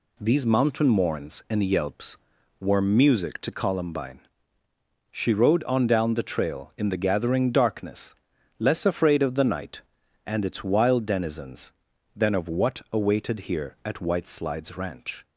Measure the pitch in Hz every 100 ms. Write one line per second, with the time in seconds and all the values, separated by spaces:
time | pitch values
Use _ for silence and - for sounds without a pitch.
0 | _ _ 107 143 123 113 143 - 147 104
1 | 87 78 73 - - 107 98 92 73 -
2 | - - _ _ _ _ 95 101 98 110
3 | 143 113 82 - - - 107 95 87 78
4 | 67 67 _ _ _ _ _ _ _ _
5 | _ - - 104 123 170 - 131 120 113
6 | 113 113 - - 87 71 71 - 104 90
7 | 92 104 120 131 127 127 117 - 82 -
8 | - _ _ _ _ _ 120 156 202 -
9 | 160 147 135 131 131 78 - - _ _
10 | _ _ - 110 98 - 98 101 120 127
11 | 107 98 85 78 67 65 - _ _ _
12 | _ 101 107 101 85 82 120 127 - 110
13 | 101 104 - 110 - 85 69 _ 107 -
14 | 85 87 - - 82 78 78 - 92 62
15 | - - _